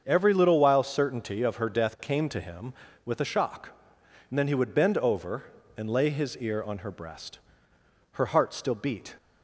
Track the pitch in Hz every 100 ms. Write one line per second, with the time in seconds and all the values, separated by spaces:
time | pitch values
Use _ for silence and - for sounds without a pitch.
0 | 131 170 202 196 175 160 143 139 131 -
1 | 139 127 - 101 120 107 117 104 113 -
2 | - 143 156 107 85 85 120 - - -
3 | - 117 143 214 160 - - - _ _
4 | _ - _ 135 143 139 117 101 185 196
5 | 120 98 87 120 - - _ - 110 120
6 | 151 143 139 127 113 107 104 101 101 87
7 | 82 78 - - _ _ _ _ _ _
8 | _ - 127 156 131 - 143 107 113 101
9 | - - _ _